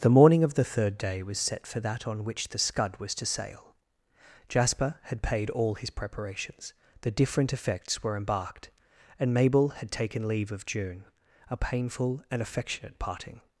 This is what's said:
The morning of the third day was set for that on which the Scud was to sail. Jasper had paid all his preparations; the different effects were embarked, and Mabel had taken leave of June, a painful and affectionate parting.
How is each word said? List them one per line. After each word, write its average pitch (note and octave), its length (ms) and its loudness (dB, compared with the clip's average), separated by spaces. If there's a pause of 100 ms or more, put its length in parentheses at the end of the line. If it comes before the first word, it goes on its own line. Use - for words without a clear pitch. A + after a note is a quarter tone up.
The B2 80 6
morning D#3 340 10
of C#3+ 120 0
the C3 80 4
third G#2 340 0
day F#2+ 240 -4
was G2+ 160 -8
set - 300 -6
for - 140 -6
that A2 260 -6
on G#2+ 160 -4
which A2 240 -6
the - 100 -8
Scud - 420 -2
was G2+ 140 -8
to - 100 -8
sail. - 520 -8 (760)
Jasper B2 540 2
had - 180 -6
paid G#2+ 300 0
all A2 240 2
his - 160 -6
preparations; - 840 -10 (280)
the A#2+ 100 -2
different C3+ 420 2
effects - 480 -4
were G#2 160 -2
embarked, G2+ 540 -4 (480)
and B2+ 120 2
Mabel C3 380 6
had A#2 220 -10
taken A2 360 -4
leave G#2+ 240 -2
of G2 140 -10
June, F#2+ 400 -6 (460)
a C3 40 -2
painful B2+ 760 -2
and A#2+ 100 -2
affectionate - 560 -6
parting. - 440 -8 (180)